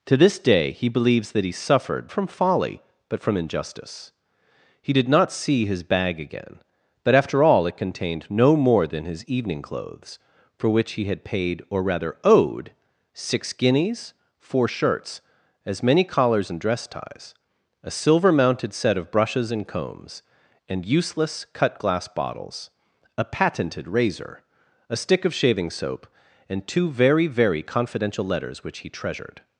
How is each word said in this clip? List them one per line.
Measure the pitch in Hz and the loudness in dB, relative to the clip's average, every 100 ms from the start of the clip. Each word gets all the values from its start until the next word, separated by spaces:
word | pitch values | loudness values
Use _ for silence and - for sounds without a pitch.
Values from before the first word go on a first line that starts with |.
To | - 135 | 2 6
this | 185 - | 6 4
day | - 95 71 | 4 4 2
he | - 120 | -2 -2
believes | 120 120 120 104 | 2 2 2 2
that | 110 | -2
he | 95 | -2
suffered | 85 - 135 - 67 60 | -6 2 2 2 -6 -4
from | - 190 | -6 -6
folly, | - 185 165 67 50 _ _ _ | -2 0 2 -2 -6 _ _ _
but | 113 | -4
from | - 101 | 0 0
injustice. | 80 78 73 - - - - _ _ _ _ _ _ _ | -2 -6 -6 -14 -16 -18 -20 _ _ _ _ _ _ _
He | - | 0
did | 135 123 | 2 6
not | 151 180 | 4 4
see | - - 135 | -2 0 0
his | 101 92 | 0 -2
bag | 82 92 92 80 | 0 2 2 -4
again, | 73 - - - _ _ _ _ | -10 -12 -14 -20 _ _ _ _
but | - | 4
after | 131 - 139 | 4 4 4
all | 156 113 87 | 6 6 2
it | - | -4
contained | 95 - 90 82 - | -6 -4 -4 -4 -4
no | 104 127 | 4 6
more | 156 123 110 80 | 6 4 4 2
than | 78 | -4
his | 80 82 | -6 -10
evening | - 127 110 73 | -6 -6 -4 -6
clothes, | 71 65 50 50 - - _ _ _ _ | -8 -10 -10 -14 -20 -20 _ _ _ _
for | 113 | 2
which | 110 113 | 2 0
he | - | -4
had | 101 90 | -4 -6
paid | - 101 90 85 - | -4 -2 -2 -4 -4
or | 98 | -2
rather | 95 85 80 - | 0 -2 -4 -2
owed | 190 208 78 57 - _ _ _ _ | 4 4 4 -4 -12 _ _ _ _
six | - - 127 - | -16 -6 -6 -6
guineas, | - 127 131 185 233 - _ _ _ | 0 2 2 0 -4 -12 _ _ _
four | _ 131 117 | _ 0 0
shirts, | - 143 87 - - _ _ _ _ | 0 -2 -2 -6 -18 _ _ _ _
as | - 98 | -10 -2
many | 123 156 | 2 2
collars | 185 - 123 110 95 | 2 0 2 0 -2
and | 85 | -4
dress | 107 120 - | -2 -4 -6
ties, | - - - - _ _ _ _ _ | -14 -16 -18 -20 _ _ _ _ _
a | - | -12
silver | - 147 160 190 | -2 2 4 6
mounted | 151 127 123 110 | 4 4 2 -6
set | - 120 95 | -2 0 0
of | 85 | 0
brushes | 107 110 131 113 | 0 0 -2 -4
and | 113 98 | -6 -6
combs, | 90 65 50 - - _ _ _ _ _ | -6 -8 -12 -18 -20 _ _ _ _ _
and | 92 | -6
useless | 90 156 175 - 156 - | 0 -2 0 -4 -4 -6
cut | - - 131 - | -16 -2 -2 0
glass | 101 90 - | -2 -2 -4
bottles, | - 65 55 50 - - _ _ _ _ - | -6 -6 -6 -14 -16 -18 _ _ _ _ -12
a | |
patented | 113 - 185 - 85 - 73 | -12 -2 -2 0 -6 -6 -4
razor, | 110 117 78 50 - _ _ _ _ _ | 0 0 -2 -14 -18 _ _ _ _ _
a | 117 | -10
stick | - 185 | 0 0
of | 185 | 0
shaving | - 131 101 85 | 0 0 0 -2
soap, | - 69 65 - _ _ _ _ | -6 -6 -8 -12 _ _ _ _
and | 98 - | -8 -4
two | 175 175 | -2 -2
very, | 123 127 160 165 | 2 4 4 0
very | 117 110 78 | 2 2 2
confidential | - 123 120 110 104 107 | -2 -4 -2 -4 -4 -4
letters | 95 85 64 69 | -4 -4 -6 -10
which | 80 - | -12 -12
he | 78 | -16
treasured. | - 92 76 - - _ | -8 -8 -8 -14 -20 _